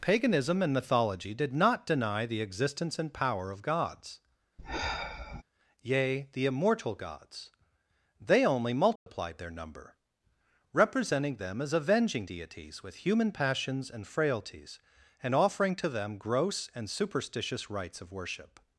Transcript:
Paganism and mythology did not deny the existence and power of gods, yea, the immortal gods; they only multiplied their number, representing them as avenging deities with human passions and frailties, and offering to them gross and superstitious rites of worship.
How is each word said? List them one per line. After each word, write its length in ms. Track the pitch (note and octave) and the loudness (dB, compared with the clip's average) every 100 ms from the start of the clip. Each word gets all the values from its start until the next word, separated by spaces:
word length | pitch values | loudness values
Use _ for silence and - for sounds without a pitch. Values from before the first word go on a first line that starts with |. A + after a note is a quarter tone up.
Paganism 600 | - A3 C4 D#3+ C3+ F#3 | 4 4 6 4 4 2
and 100 | F3 | 2
mythology 640 | C3+ - B2 A2 F#2+ F#2 | 2 4 4 4 0 -6
did 180 | A2 D3 | -2 -2
not 320 | C3+ G#3+ A#3+ | 4 4 4
deny 400 | - D3 A2 G#2 | 0 0 2 0
the 160 | A#2 A2+ | 0 -2
existence 560 | G#2+ F#2 C#3+ - E3+ - | -4 0 0 0 -4 -4
and 160 | D#3+ | -6
power 380 | - C3 G#2 F#2+ | -2 0 0 -4
of 100 | G2 | -6
gods, 580 | B2 E3 G#2+ F2 - - _ _ _ - - - - - - - - - - _ _ _ | -2 0 -2 -4 -16 -18 _ _ _ -18 -8 -4 -4 -4 -8 -10 -12 -12 -16 _ _ _
yea, 440 | A#2 C3+ C3 C3+ C#3 | 0 0 2 -2 -4
the 140 | C3 C3+ | 0 0
immortal 480 | C3 F#3+ A3+ - | 2 2 2 -2
gods; 560 | G2 F2+ C#2+ - - - _ _ _ _ _ _ _ | -4 -8 -10 -14 -18 -18 _ _ _ _ _ _ _
they 280 | G#2 G#3+ A#3+ | 4 6 6
only 260 | C3 A#2 | 4 2
multiplied 640 | B2 G3+ A3+ - - E2+ E2+ | 4 4 2 -10 -8 -6 -6
their 140 | F2 | -10
number, 440 | E2 D#2+ D2 - _ _ _ _ _ _ _ _ | -8 -10 -12 -18 _ _ _ _ _ _ _ _
representing 640 | D3+ A3 C4+ A3 C#3 C#3+ | 4 4 4 0 0 0
them 260 | A#2 F#2 G#2 | -4 -6 -4
as 140 | C#3+ | 0
avenging 500 | D#3+ D3 A3 A3+ B2 | 0 4 4 4 0
deities 580 | F2+ F2 E2 - D2+ - | -6 -8 -10 -12 -14 -14
with 240 | F#2+ - | -14 -4
human 280 | F3+ A3 A3 | 2 2 2
passions 580 | - C3+ C3 - C3+ C3 | 2 0 0 -2 -4 -6
and 160 | A#2 G2+ | -10 -6
frailties, 720 | - D3+ A#2+ - D#2 D2 - _ _ _ _ | 0 2 2 -4 -16 -18 -20 _ _ _ _
and 140 | B2 | 0
offering 400 | C3+ G3 - G3 | 4 4 2 0
to 140 | F#3 E3 | 0 -2
them 280 | A#2 G#2 G2+ | -2 -4 -6
gross 520 | G#2+ B2 F3+ - - | 0 0 0 -2 -8
and 160 | B2 G#2+ | -10 -8
superstitious 800 | - G#3 C#3 - A#2+ - B2+ - | -4 -2 -2 -4 -6 -6 -6 -6
rites 320 | G2+ F2 - | -6 -6 -10
of 120 | F2+ | -12
worship. 480 | G2 F2 - D2+ - _ | -8 -8 -10 -12 -20 _